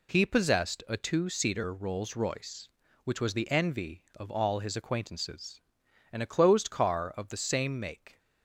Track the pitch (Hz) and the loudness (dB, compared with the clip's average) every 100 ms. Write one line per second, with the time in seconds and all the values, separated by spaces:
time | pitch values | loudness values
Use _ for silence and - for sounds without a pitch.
0 | - 180 196 247 175 95 85 - - 113 | 2 2 4 4 4 2 2 -6 -6 -6
1 | - 165 180 - 117 101 92 95 98 92 | 0 0 0 0 0 0 -4 -4 -4 -2
2 | 107 117 107 - - - - _ _ _ | -4 -2 -2 -2 -10 -14 -16 _ _ _
3 | - 120 117 101 - 147 175 120 82 85 | -6 -2 0 0 0 2 2 -2 -6 -10
4 | _ - 101 107 107 101 104 107 - 120 | _ -14 -8 0 0 0 -2 -6 -4 -4
5 | 104 85 - - - - _ _ _ _ | -4 -8 -10 -10 -14 -16 _ _ _ _
6 | _ 113 117 - 175 208 - - 104 85 | _ -8 -4 6 8 8 2 2 2 2
7 | 87 - 107 - - 131 135 131 98 - | -2 -8 -10 -6 -2 0 0 -4 -6 -10
8 | - _ _ _ | -18 _ _ _